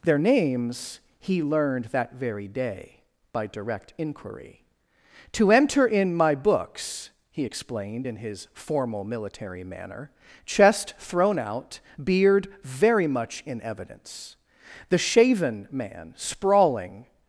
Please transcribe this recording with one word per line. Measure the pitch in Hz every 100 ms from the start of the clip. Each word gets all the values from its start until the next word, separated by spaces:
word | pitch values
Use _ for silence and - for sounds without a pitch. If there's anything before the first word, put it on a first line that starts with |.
Their | 170 147
names | 185 269 156 123 120 123 - - _ _
he | - 180
learned | 147 156 147 127
that | 113 131 117
very | 131 127 104 101
day | 117 127 98 - _ _ _ _
by | 117
direct | 107 107 104 104 - -
inquiry | 156 143 - - - - _ _ _ _ _ - -
"to | - 202
enter | 233 294 285
in | 254 208 190
my | 170 160
books," | 139 160 143 85 - - - - _ _
he | -
explained | 123 - - 117 101 113
in | 131 104
his | 110 98 -
formal | - - 151 123 107
military | 98 117 104 - 101 90
manner, | 92 90 92 107 147 _ - -
chest | - - 202 220 - -
thrown | - 175 196 180
out, | 104 113 - - _ -
beard | 139 185 196 196 196 -
very | 131 131 214 226 160
much | 127 113 - -
in | 120
evidence. | 113 101 90 107 - - - _ _ _ - - -
The | 180
shaven | - 233 247 220 147 107 98
man, | 135 104 87 80 -
sprawling | - - 196 202 175 117 90 95 127 _